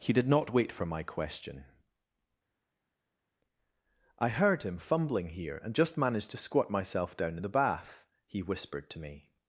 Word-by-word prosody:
He - - +1
did 125 0 +4
not 145 -5 +4
wait 120 -2 +3
for - - -5
my 80 -1 -5
question. 70 -2 -5 2.5
"I 115 - +2
heard 190 - +3
him 90 -3 -5
fumbling 135 - -1
here 85 0 -9
and 115 +1 -8
just 160 +1 +5
managed 115 -7 0
to - - -1
squat - - +3
myself 95 -2 0
down 85 0 -3
in 85 - -9
the 100 - -5
bath," 135 +7 -1 0.2
he - - -6
whispered 70 +1 -3
to - - -9
me. 75 -1 -15
100 Hz, 165 wpm, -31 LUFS, 85-130 Hz, 2.5 s, just